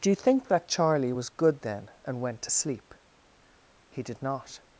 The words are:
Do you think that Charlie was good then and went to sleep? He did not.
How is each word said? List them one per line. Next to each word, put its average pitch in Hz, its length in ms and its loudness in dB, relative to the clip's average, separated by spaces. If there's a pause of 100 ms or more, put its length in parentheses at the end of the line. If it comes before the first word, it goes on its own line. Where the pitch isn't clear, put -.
Do 196 80 2
you 196 60 6
think 254 320 2
that 170 200 0
Charlie 151 460 2
was 123 180 -4
good 156 340 2
then 104 280 -8 (160)
and 127 160 -6
went 120 220 -6
to - 80 -6
sleep? - 440 -4 (960)
He 131 120 -10
did 117 200 -10
not. 135 380 -8 (200)